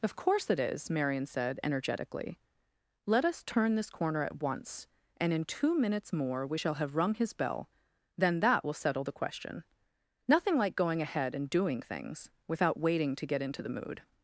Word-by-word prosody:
"Of 215 Hz, -, 0 dB
course 390 Hz, +2 st, +2 dB
it -, -, +3 dB
is," -, -, -2 dB
Marion 140 Hz, -4 st, 0 dB
said, 130 Hz, -1 st, -2 dB
energetically. 140 Hz, -3 st, -3 dB, 0.7 s
"Let 225 Hz, +7 st, +4 dB
us 340 Hz, 0 st, 0 dB
turn 225 Hz, -1 st, +3 dB
this 215 Hz, -1 st, -1 dB
corner 160 Hz, -3 st, -1 dB
at -, -, -6 dB
once, -, -, -4 dB, 0.3 s
and 170 Hz, 0 st, +2 dB
in 160 Hz, -1 st, +1 dB
two 300 Hz, -, +1 dB
minutes 210 Hz, -6 st, +1 dB
more 135 Hz, -6 st, -1 dB
we 155 Hz, +3 st, -2 dB
shall 160 Hz, -1 st, 0 dB
have 150 Hz, -1 st, -3 dB
rung 175 Hz, +7 st, +3 dB
his 230 Hz, -1 st, -1 dB
bell; -, -, -3 dB, 0.5 s
then 175 Hz, -3 st, +3 dB
that -, -, +6 dB
will 150 Hz, 0 st, -3 dB
settle 140 Hz, -3 st, -1 dB
the 140 Hz, +1 st, -5 dB
question. -, -, -6 dB, 0.6 s
Nothing 325 Hz, +5 st, +6 dB
like 205 Hz, -6 st, +2 dB
going 165 Hz, -3 st, +2 dB
ahead 145 Hz, -4 st, -1 dB
and 140 Hz, 0 st, -4 dB
doing 175 Hz, -6 st, +1 dB
things, -, -, -9 dB, 0.2 s
without 165 Hz, 0 st, +2 dB
waiting 160 Hz, -4 st, +2 dB
to -, -, -6 dB
get 140 Hz, -2 st, 0 dB
into 135 Hz, 0 st, -5 dB
the -, -, -7 dB
mood." -, -, -7 dB
160 Hz, 190 wpm, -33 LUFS, 140-210 Hz, 0.7 s, that